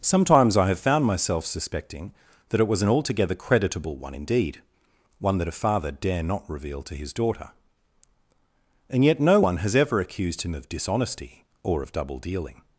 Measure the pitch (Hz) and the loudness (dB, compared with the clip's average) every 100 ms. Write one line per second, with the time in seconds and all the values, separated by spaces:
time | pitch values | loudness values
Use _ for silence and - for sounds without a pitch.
0 | - 190 180 151 120 98 95 92 135 151 | 2 2 6 6 8 4 4 2 2 2
1 | 123 92 - 85 - - - 78 - 73 | 2 0 0 -2 -4 -10 -6 -8 -8 -14
2 | 92 _ _ _ _ 107 110 101 101 131 | -14 _ _ _ _ 0 2 2 2 2
3 | 147 110 92 92 - 120 98 90 78 67 | 0 -2 -2 -2 2 2 2 -4 -8 -10
4 | 69 69 76 120 85 - _ _ _ _ | -12 -12 -2 0 0 -6 _ _ _ _
5 | _ _ 98 95 82 - 110 104 76 69 | _ _ -2 0 -2 -2 -2 0 -2 -4
6 | 95 87 82 98 - 76 73 69 65 71 | -4 -2 -2 -4 -6 -10 -8 -10 -10 -12
7 | 73 - 117 - - _ _ _ _ _ | -10 -2 -2 -2 -12 _ _ _ _ _
8 | _ _ _ _ _ _ _ _ _ 127 | _ _ _ _ _ _ _ _ _ 2
9 | 139 156 151 202 98 87 101 123 143 107 | 4 4 4 6 4 2 2 2 2 0
10 | 90 - 90 - 90 85 - - - 113 | -2 -4 -4 -4 -6 -8 -8 -8 -4 -2
11 | 127 - - - _ _ 104 80 65 - | -2 -6 -14 -18 _ _ -4 -4 -4 -6
12 | 69 67 85 92 78 - _ | -6 -8 -6 -6 -8 -14 _